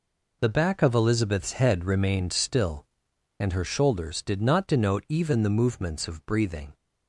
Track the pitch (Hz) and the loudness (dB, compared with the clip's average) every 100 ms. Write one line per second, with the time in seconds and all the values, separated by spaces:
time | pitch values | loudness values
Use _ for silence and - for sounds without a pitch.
0 | _ _ _ _ 117 147 170 196 143 117 | _ _ _ _ 0 2 0 2 2 4
1 | 113 117 107 101 - - 127 92 87 98 | 4 2 2 0 -2 0 2 2 0 0
2 | 95 95 90 - - 131 92 76 _ _ | 2 0 -2 -4 -2 0 -2 -4 _ _
3 | _ _ _ _ 101 90 - - 143 95 | _ _ _ _ -2 -2 -2 0 0 0
4 | 80 - - 98 117 175 196 143 104 98 | -6 -8 -4 -2 2 0 0 0 2 0
5 | _ 151 160 120 104 104 123 - 90 78 | _ -4 0 2 2 2 0 -2 -8 -6
6 | - 80 - 107 101 76 73 - _ _ | -8 -10 -4 -2 -2 -4 -12 -18 _ _